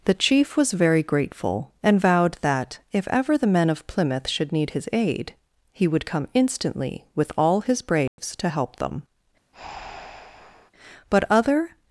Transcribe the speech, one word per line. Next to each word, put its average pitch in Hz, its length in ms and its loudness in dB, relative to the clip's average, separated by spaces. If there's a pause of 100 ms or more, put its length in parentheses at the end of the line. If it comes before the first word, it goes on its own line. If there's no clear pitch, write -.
The 190 100 4
chief - 420 0
was 285 140 2
very 160 320 2
grateful 131 680 -4 (120)
and 208 160 4
vowed 175 460 4
that 135 380 -2 (120)
if 196 160 -2
ever 277 300 0
the 233 80 0
men 175 240 4
of - 160 -4
Plymouth 131 420 -2
should 151 240 -4
need 151 180 0
his - 220 -6
aid 214 420 -2 (380)
he 185 140 0
would 156 200 0
come 147 260 -4
instantly - 720 -2 (100)
with 151 220 0
all 170 240 2
his 247 220 -2
braves - 520 -2
to - 140 -4
help 147 280 -4
them. 143 260 -6 (2000)
But 196 200 4
other 277 420 2 (180)